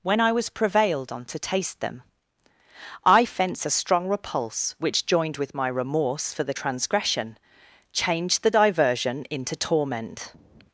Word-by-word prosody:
When 200 Hz, +4 st, +2 dB
I 225 Hz, 0 st, +5 dB
was 235 Hz, -1 st, -1 dB
prevailed 210 Hz, -, +1 dB
on 125 Hz, -, -9 dB
to 160 Hz, -, -8 dB
taste 190 Hz, +2 st, -3 dB
them, -, -, -7 dB, 1.0 s
I 235 Hz, -, +9 dB
fence 185 Hz, -5 st, -3 dB
a -, -, -2 dB
strong 180 Hz, +5 st, +2 dB
repulse 195 Hz, -, -3 dB
which, -, -, 0 dB
joined 160 Hz, -4 st, +1 dB
with 140 Hz, -1 st, -5 dB
my 135 Hz, -2 st, -2 dB
remorse 130 Hz, +2 st, -2 dB
for 155 Hz, -, -3 dB
the 140 Hz, -1 st, -5 dB
transgression, 125 Hz, -, -1 dB, 0.5 s
changed 175 Hz, +1 st, +1 dB
the 225 Hz, -, +4 dB
diversion 155 Hz, -, +3 dB
into 140 Hz, 0 st, -5 dB
torment. 140 Hz, -10 st, -3 dB
155 Hz, 145 wpm, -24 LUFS, 130-190 Hz, 1.0 s, I